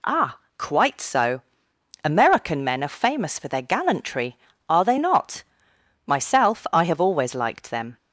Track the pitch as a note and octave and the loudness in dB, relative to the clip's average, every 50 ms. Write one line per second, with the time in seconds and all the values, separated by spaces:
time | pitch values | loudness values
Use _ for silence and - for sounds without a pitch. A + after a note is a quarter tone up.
0 | - - C#4 E4 C#4+ B2+ - _ _ _ _ - - - D3 D3+ A#3 C#4+ - - | -2 -2 0 0 -2 -2 -4 _ _ _ _ -12 -8 -2 2 2 2 2 0 -6
1 | - - - C3+ A#2+ A#2+ B2+ C3 _ _ _ _ _ _ _ _ _ _ - _ | -12 -4 0 0 0 0 -2 -4 _ _ _ _ _ _ _ _ _ _ -20 _
2 | - D3+ D3+ F#3+ B3 F4 F#4 C4 - - E3 C#3+ C3+ C3 B2+ C3 C#3 C#3+ - - | -4 0 4 4 6 6 6 2 2 -2 -4 -2 -2 -2 -2 -2 -4 -6 -4 -2
3 | - A#3+ D4 D4 F#3+ D3 - - - C#3 - C3+ B2+ - F3+ B3+ F#4 F4+ G#3 D3+ | -2 0 0 -2 -4 -6 -6 -10 -8 -6 -6 -6 -2 -2 -4 0 0 0 -2 -2
4 | - - - C3+ A#2+ B2 - _ _ _ _ _ _ - D#3+ E3+ F#3+ A3+ B3 C#4 | -4 -6 -6 -4 -4 -6 -8 _ _ _ _ _ _ 2 2 2 4 2 2 0
5 | D4+ F#4 F#4 E3+ - - - - - _ _ _ _ _ _ _ _ _ _ _ | 2 2 2 0 0 -2 -14 -18 -18 _ _ _ _ _ _ _ _ _ _ _
6 | _ - C#3+ C#3 - - - C4 A#3+ G#3 A3 - - - - E3 F3 E3+ D#3+ C#3+ | _ -2 -2 -2 0 2 4 4 4 4 2 -2 -6 0 2 2 2 2 2 2
7 | F3+ F#3+ F#3 D3+ B2+ B2 - B2+ A#2+ A2+ G#2+ - - - - A#2 A2+ A#2 B2 _ | 2 2 2 0 -2 -2 -2 -2 -4 -4 -4 -8 -12 -8 -8 -8 -8 -8 -14 _
8 | _ _ | _ _